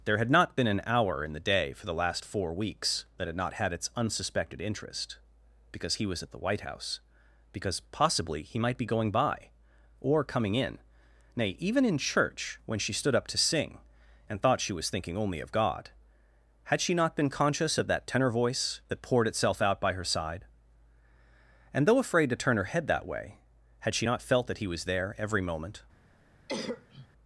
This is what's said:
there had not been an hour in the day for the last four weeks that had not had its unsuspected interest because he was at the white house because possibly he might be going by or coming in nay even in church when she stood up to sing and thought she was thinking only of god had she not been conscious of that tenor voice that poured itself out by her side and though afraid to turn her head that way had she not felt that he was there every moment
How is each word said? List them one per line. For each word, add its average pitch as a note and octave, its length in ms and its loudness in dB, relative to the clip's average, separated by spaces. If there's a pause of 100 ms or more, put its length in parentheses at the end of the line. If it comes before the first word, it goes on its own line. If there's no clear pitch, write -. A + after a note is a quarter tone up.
there G#2+ 120 2
had A#2 140 2
not E3 240 4
been B2+ 120 4
an G2 200 2
hour G2+ 360 2
in D#2 100 -6
the D2+ 60 -6
day E2 340 2
for - 120 -16
the F2 80 -4
last F2 320 0
four F#2 280 -2
weeks - 520 -4 (120)
that F2+ 100 -4
had E2 80 -6
not F2 180 -2
had G2 180 0
its E2+ 240 -6
unsuspected G2+ 640 -2
interest - 600 -8 (520)
because - 240 -4
he G#2+ 120 -2
was F2 160 -4
at - 80 -14
the - 80 -14
white G2+ 220 -2
house - 400 -10 (520)
because F#2 280 -4
possibly - 600 0
he - 160 -8
might A#2+ 220 -2
be A#2+ 60 0
going A2 260 0
by A#2 380 0 (500)
or D3 240 2
coming A2 320 0
in A2+ 240 -2 (560)
nay G#2 240 0
even A#3+ 260 2
in F3 140 2
church - 680 -2
when G#2+ 140 -2
she A2 140 -4
stood C#3 200 0
up G#2+ 140 2
to - 100 -6
sing - 400 0 (500)
and - 140 -4
thought B2+ 200 6
she - 120 -2
was D#2+ 160 -2
thinking F2 260 -4
only G2 240 -2
of B1+ 120 -10
god G#2 400 0 (720)
had D#3 160 2
she F3+ 140 2
not E3 200 2
been D3 140 2
conscious D3 480 2
of A2+ 80 2
that F2+ 220 0
tenor B2+ 240 2
voice A#2+ 560 0
that - 160 -6
poured A#2+ 240 4
itself G#2+ 340 2
out G2 180 4
by F#2+ 140 2
her F#2 120 -6
side E2 400 -2 (1300)
and D3+ 140 4
though A#3 120 6
afraid E3 300 2
to A#2+ 60 0
turn A#2 220 2
her G2 80 0
head E3 220 -2
that - 180 0
way B1 320 -8 (420)
had A2 160 -2
she - 100 0
not A#2 200 0
felt B2 240 2
that F#2 100 -6
he G#2+ 100 -4
was E2+ 180 -6
there F#2 340 -2
every G#2+ 220 0
moment E2+ 420 -6 (1400)